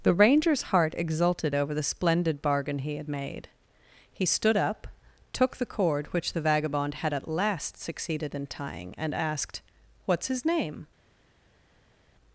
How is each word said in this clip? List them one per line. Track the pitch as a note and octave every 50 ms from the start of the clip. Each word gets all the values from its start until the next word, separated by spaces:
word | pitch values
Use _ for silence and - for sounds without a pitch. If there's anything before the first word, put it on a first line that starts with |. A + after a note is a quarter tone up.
| -
The | F#3+ F3
ranger's | F3 G#3 A3+ C#4 D4+ D4+ E4 D4+ - -
heart | - - F3+ E3 D#3+ -
exulted | - F3 D#3 D#3 D#3 E3+ F3 F3 - - D3+ D3
over | C#3+ C#3+ D3+ D3+
the | D3+ D3
splendid | - - - F3+ E3+ E3 E3+ F3 E3 D3+ C#3
bargain | - D3 C#3+ C#3+ C3+ D3 C#3 C#3+
he | C3+ D3+ D3
had | D3 D3
made. | D3 D3 C#3+ C#3 C3+ - - - - _ _ _ _ _ _ _ _ - - - _ _
He | - F#3+
stood | E3+ - - - G#3+ A3+
up, | F#3 D3 D#3+ - - - - - - - - _ _ - _
took | - - B3+ C4 -
the | - B3
cord | - - - G3 E3+ D3 D3 D3 -
which | - F3 - - -
the | E3+
vagabond | D3 D#3 D3+ D3+ D3+ D3+ D3 C#3+ C#3+ C#3+ C#3+
had | - - D#3
at | D3+ C3+ - -
last | D#3 D#3+ G3 G#3+ G3 D#3 - - - -
succeeded | - - D3 - - - D#3+ D3 D#3+ C#3+ -
in | C#3 C#3
tying, | - - - C#3+ - - E2+ F2+ F2+ -
and | - D#3+ D#3 -
asked" | - E3 D#3 D3+ D3 - - - - _ _ _ _ - - _ - _
What's | - F3+ E3+ - -
his | C4 B3 -
name? | D#4 E4+ E4+ G3+ D3+ D#3 - D#3 _ _ _ _ _ _ _ _ _ _ _ _ _ _ _ _ _ _ _ _ _ _ _ _ _ _ _ _ _